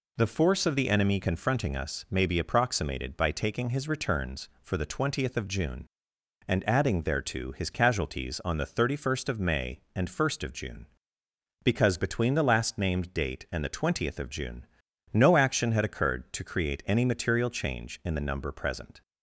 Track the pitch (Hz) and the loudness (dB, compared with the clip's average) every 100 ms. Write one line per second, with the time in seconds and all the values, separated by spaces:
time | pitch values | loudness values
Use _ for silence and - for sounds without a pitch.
0 | _ - 113 - 165 190 170 139 127 101 | _ 0 0 4 4 4 2 2 2 4
1 | 98 98 - 82 - 127 82 67 71 - | 4 2 0 -2 0 0 -2 -4 -6 -8
2 | - 92 90 85 78 120 123 - 73 67 | -2 0 2 2 2 2 2 -2 -2 -4
3 | 69 - 78 - 110 113 123 131 147 151 | -6 0 0 0 -2 -2 -2 -2 -4 -4
4 | - 76 65 67 - _ - 87 76 - | 0 -2 -2 -8 -12 _ -6 -4 -2 -2
5 | 139 139 131 - 95 98 76 62 67 _ | -2 0 -2 -2 -4 -2 -2 -4 -14 _
6 | _ _ _ _ - 95 - 123 143 90 | _ _ _ _ -2 0 2 2 2 2
7 | 78 69 - 71 64 - 82 - 120 104 | 0 -2 -2 -6 -8 -6 -8 2 2 2
8 | 76 - 64 - 87 80 67 - 120 143 | -2 -4 -6 -4 -2 -2 -2 0 0 0
9 | 131 131 - 113 90 76 64 - _ - | -2 -2 -4 -2 0 0 -2 -10 _ -4
10 | 90 - 156 - 67 - 64 58 - _ | -4 0 -2 -2 -8 -8 -10 -12 -18 _
11 | _ _ _ _ _ _ - 117 107 87 | _ _ _ _ _ _ 0 4 4 4
12 | 95 - 117 147 143 113 113 - 98 92 | -2 0 2 2 4 4 2 0 2 2
13 | 85 - 67 65 - 85 73 - 165 175 | 0 -2 -2 -4 -6 -4 -4 -2 -2 0
14 | 73 73 65 - 64 60 - _ _ _ | -4 -4 -8 -6 -8 -8 -16 _ _ _
15 | _ 107 139 170 131 - 120 110 107 - | _ 6 8 8 4 0 2 2 0 0
16 | 73 64 - - - - 76 71 - 107 | 0 0 -8 -12 -4 -2 -2 -2 0 2
17 | 123 117 - 117 120 - 71 62 58 - | 2 0 0 0 0 -2 -6 -6 -10 -8
18 | 87 76 71 69 69 - 73 64 55 - | -2 -2 -2 -4 -6 -4 -4 -4 -12 -18
19 | _ _ | _ _